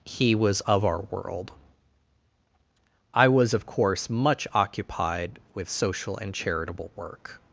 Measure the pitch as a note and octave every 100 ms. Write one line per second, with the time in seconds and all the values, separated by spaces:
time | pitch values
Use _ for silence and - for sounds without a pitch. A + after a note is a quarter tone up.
0 | - - B2 A2 G#2+ G2 - G2+ G2 E2+
1 | F#2+ F#2+ F#2+ F2+ F#2+ - _ _ _ _
2 | _ _ _ _ _ _ _ _ _ _
3 | _ A#2 C3 C3 A#2+ G#2+ - - G2+ F#2+
4 | - A#2 C#3 C#3+ - G#2+ G2 - G2 -
5 | E2+ F2 F2 - _ G2+ F2 - G#2 F2+
6 | - G2 G2+ F#2+ - E2 E2 E2+ E2+ -
7 | F2+ - - - _